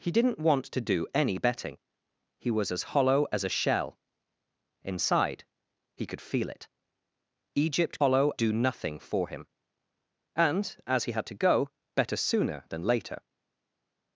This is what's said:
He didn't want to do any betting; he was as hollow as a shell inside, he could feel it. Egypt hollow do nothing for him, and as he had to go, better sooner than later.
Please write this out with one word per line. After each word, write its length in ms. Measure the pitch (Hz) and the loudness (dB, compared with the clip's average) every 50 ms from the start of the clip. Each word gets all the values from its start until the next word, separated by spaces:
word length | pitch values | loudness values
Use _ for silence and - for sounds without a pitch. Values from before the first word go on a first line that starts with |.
He 80 | - 175 | -2 2
didn't 300 | 160 226 233 254 226 - | 2 2 2 2 0 2
want 260 | 156 160 147 135 - | 4 4 4 4 2
to 160 | - - 135 | -2 -6 -4
do 240 | 117 104 98 85 82 - - | 0 2 2 2 0 0 0
any 240 | 147 151 117 92 | 0 2 2 0
betting; 400 | 92 - 120 120 - - 76 67 _ _ _ _ _ _ _ _ _ _ _ _ _ | 0 0 0 0 -2 -8 -10 -10 _ _ _ _ _ _ _ _ _ _ _ _ _
he 100 | - 123 | -2 0
was 220 | 110 107 101 - | 0 0 0 0
as 260 | 92 90 - - - | -2 -4 -6 0 0
hollow 300 | 147 131 131 135 139 147 - | 2 4 4 4 2 2 0
as 120 | - 101 95 | -2 -2 -2
a 120 | 95 - | -2 -2
shell 440 | - - 139 123 98 76 67 - _ _ _ _ _ _ _ _ _ _ _ _ _ _ _ _ _ _ | 0 0 0 0 0 -2 -4 -8 _ _ _ _ _ _ _ _ _ _ _ _ _ _ _ _ _ _
inside, 600 | 98 92 87 - - 180 165 104 76 67 - - _ _ _ _ _ _ _ _ _ _ | -6 -4 -2 0 0 2 2 2 0 -4 -8 -14 _ _ _ _ _ _ _ _ _ _
he 120 | - 107 | -8 -6
could 140 | - - - | -6 -6 -10
feel 280 | - - - 127 101 71 | -8 -4 -4 -2 -2 -4
it. 180 | - _ - _ _ _ _ _ _ _ _ _ _ _ _ _ _ _ _ _ _ | -6 _ -18 _ _ _ _ _ _ _ _ _ _ _ _ _ _ _ _ _ _
Egypt 460 | 143 151 160 135 170 165 - - - 147 | -2 0 0 0 0 0 -2 0 0 2
hollow 300 | 131 131 135 139 147 - | 4 4 4 2 2 0
do 160 | - 117 110 107 | 0 0 2 2
nothing 440 | 113 123 127 - - - 80 76 | 2 0 0 0 -2 -6 -6 -6
for 300 | 76 - - - 98 90 | -6 -8 -4 -2 -2 -2
him, 180 | - 80 71 76 _ _ _ _ _ _ _ _ _ _ _ _ _ _ _ _ _ _ | -2 -6 -12 -12 _ _ _ _ _ _ _ _ _ _ _ _ _ _ _ _ _ _
and 400 | 165 170 151 151 190 202 - - - _ | 0 2 2 2 0 -4 -6 -10 -14 _
as 160 | - 131 127 - | -2 -2 0 0
he 80 | - | -2
had 140 | 107 113 - | -4 -4 -4
to 160 | - 104 - | -6 -6 0
go, 260 | - 185 147 117 143 - _ _ _ _ _ | 2 2 2 2 0 -2 _ _ _ _ _
better 200 | - 120 - 107 | -2 0 0 -2
sooner 480 | - - - - 220 160 98 78 73 - _ | -4 -2 0 0 0 0 0 -2 -6 -8 _
than 160 | 82 82 85 | -8 -2 0
later. 400 | 104 123 120 - - - - _ _ _ _ _ _ _ _ _ _ _ _ _ _ _ _ _ _ _ | 0 0 0 -2 -8 -12 -12 _ _ _ _ _ _ _ _ _ _ _ _ _ _ _ _ _ _ _